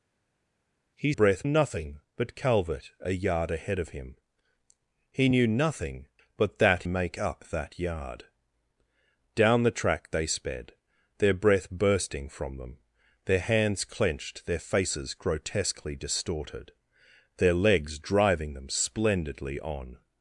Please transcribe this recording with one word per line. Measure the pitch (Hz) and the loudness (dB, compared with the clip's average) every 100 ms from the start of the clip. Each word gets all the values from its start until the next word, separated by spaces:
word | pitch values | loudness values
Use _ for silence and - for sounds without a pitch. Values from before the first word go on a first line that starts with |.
| _ _ _ _ _ _ _ _ _ | _ _ _ _ _ _ _ _ _
He | _ 147 | _ -4
breath | 139 101 95 | 6 6 6
nothing | 143 156 143 101 76 73 _ - | 0 2 0 -2 -8 -12 _ -6
but | 123 | -6
Calvert | - 135 110 85 69 - _ | -2 2 2 2 -6 -10 _
a | - | -6
yard | 95 95 85 82 | -2 0 0 -2
ahead | 82 - 92 | -4 -4 -4
of | 82 | -4
him. | 76 65 - _ _ _ _ _ _ _ _ _ | -10 -14 -18 _ _ _ _ _ _ _ _ _
He | - 131 | 2 4
knew | 127 117 | 6 4
nothing | 113 156 - 76 65 67 _ _ - | 2 0 -2 -8 -8 -16 _ _ -2
but | 104 _ | -2 _
that | 107 87 90 | 4 4 0
make | 92 90 - | -2 -4 -4
up | 101 - - | -6 -6 -8
that | 82 71 - | -8 -8 -6
yard. | 87 80 67 60 - _ _ _ _ _ _ _ _ _ _ | -6 -6 -10 -12 -18 _ _ _ _ _ _ _ _ _ _
Down | - 107 120 | 4 4 6
the | 117 | 2
track | - 98 78 _ | 0 -2 -2 _
they | 80 80 | -4 -2
sped, | - 78 64 58 _ _ _ _ _ | -6 -6 -10 -14 _ _ _ _ _
their | 101 | 2
breath | 92 104 95 - | 4 4 4 0
bursting | 90 101 98 - 71 69 | 0 2 2 -2 -8 -10
from | - 69 67 | -10 -10 -8
them, | 62 76 _ _ _ _ | -14 -16 _ _ _ _
their | - 92 | -2 0
hands | 87 110 107 98 | 2 0 2 -2
clenched, | - - 101 69 - - - | -8 -2 -2 -2 -10 -12 -6
their | 85 | -6
faces | - 104 90 76 65 | -2 -2 -2 -4 -8
grotesquely | - 90 78 - 107 90 - - 71 | -6 -4 -4 -4 -4 -4 -6 -10 -8
distorted, | 73 - - 80 73 - - _ _ _ _ _ _ - | -6 -6 -4 -6 -8 -12 -16 _ _ _ _ _ _ 2
their | 90 | 4
legs | 87 104 92 73 76 | 6 4 4 0 -12
driving | - 98 104 85 76 | 0 4 4 2 -4
them | 69 69 | -10 -8
splendidly | - - - 110 95 76 67 69 69 | -6 -4 0 0 0 -2 -6 -8 -8
on. | 78 71 64 - _ _ | -8 -8 -10 -18 _ _